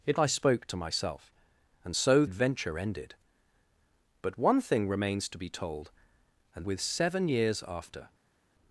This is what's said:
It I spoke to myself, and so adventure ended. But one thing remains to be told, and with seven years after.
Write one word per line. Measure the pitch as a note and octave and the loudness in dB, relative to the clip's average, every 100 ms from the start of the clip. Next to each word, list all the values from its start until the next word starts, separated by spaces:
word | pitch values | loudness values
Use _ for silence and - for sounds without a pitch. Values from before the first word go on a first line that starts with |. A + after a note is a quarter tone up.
It | - D3 | 0 2
I | D3 | 2
spoke | - C#3 A#2+ - | 4 4 2 0
to | F#2 | -6
myself, | E2 - F#2 D2 - _ _ _ _ _ | -4 -4 -4 -6 -16 _ _ _ _ _
and | F2+ | -6
so | E2 - C#3 | 0 6 6
adventure | D3 F#2 B2+ C3+ - D#2+ | 6 2 0 0 -4 -2
ended. | G2+ F2 - - _ _ _ _ _ _ _ _ _ _ | -4 -4 -8 -16 _ _ _ _ _ _ _ _ _ _
But | F#2+ F#2+ | -6 2
one | D3+ C4 | 4 4
thing | - B2+ G2+ | 4 2 2
remains | G2 G2+ G2+ - | 0 0 0 -4
to | E2 | -8
be | F2 | -10
told, | - F2 D2+ D2 _ _ _ _ _ _ - | -8 -6 -8 -10 _ _ _ _ _ _ -10
and | |
with | F2+ G2 | -6 -4
seven | - - E3+ F#3 F3+ | -4 -2 -2 0 0
years | B2 A2 G#2 - | 2 2 0 -6
after. | F2 - - - _ _ _ _ _ _ | -10 -10 -16 -18 _ _ _ _ _ _